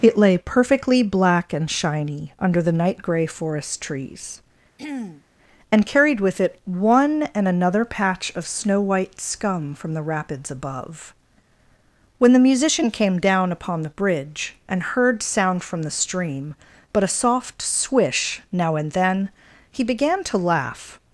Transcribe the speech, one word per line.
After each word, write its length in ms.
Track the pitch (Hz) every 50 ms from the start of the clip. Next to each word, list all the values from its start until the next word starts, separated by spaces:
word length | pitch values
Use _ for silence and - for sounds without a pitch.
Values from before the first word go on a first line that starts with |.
It 160 | - 226 -
lay 200 | 208 208 196 180
perfectly 640 | 180 _ - - 247 247 - 277 269 - - 254 254 240
black 500 | 202 196 185 185 180 175 175 170 _ -
and 160 | 151 160 151
shiny 640 | - - - 160 147 151 147 147 147 147 156 147 - _
under 220 | - 185 170 175
the 100 | 165 175
night 320 | 165 165 170 185 - - -
gray 240 | - 165 165 165
forest 540 | 156 - - 165 160 151 151 - - - -
trees, 580 | - - 156 135 135 - - - - - - - _ _ _ _ _ _ _ _ - 302 277 262 226 185 156 143 _ _ _ _ _ _ _ _ _ _
and 160 | 220 214 202
carried 360 | - - 277 285 302 285 202
with 200 | 196 190 180 -
it 200 | 190 175 - _ _
one 640 | 196 180 180 202 220 233 254 285 294 302 302 302 - -
and 140 | 214 196 190
another 360 | 180 180 180 180 175 214 233
patch 480 | 233 - - 208 190 185 180 - - -
of 100 | 175 165
snow 340 | - - - - 208 196 202
white 400 | 202 196 190 190 185 - - -
scum 540 | - - - - - 202 185 175 151 143 147
from 200 | - - 165 156
the 80 | 160
rapids 500 | 151 160 156 151 151 - 156 131 139 -
above. 600 | 139 127 151 139 135 131 - - 165 151 - - _ _ _ _ _ _ _ _ _ _ _ _ _ _ _ _ _ _ _ _ _ _
When 140 | 247 240 254
the 120 | 254 254
musician 460 | 262 269 247 294 320 - - 311 226
came 260 | - - 214 196 185 175
down 340 | 190 196 190 190 185 180
upon 300 | 175 - - - 175 160
the 80 | 156 151
bridge 640 | - - 196 196 175 147 135 151 151 - - - - _ _ -
and 140 | 190 185
heard 420 | 170 - - 247 247 254 247 214 -
sound 400 | - - 220 190 185 180 180 -
from 180 | - - 165
the 80 | 156 147
stream 640 | - - - - - 180 180 160 139 135 139 151 143 _ - - - - _ _
but 120 | - 214 190
a 40 | -
soft 540 | - - - 240 240 254 - - - -
swish 800 | - - - - - - 262 254 190 131 - - - - - - - _
now 240 | - 180 170 160 160
and 160 | 151 151 151
then, 380 | - 180 185 185 190 190 196 196 _ _ _ - - - _ _
he 100 | - -
began 400 | 247 220 254 220 277 302 359 392 359
to 140 | - - -
laugh. 600 | 120 175 170 151 127 120 120 - - - - - _ _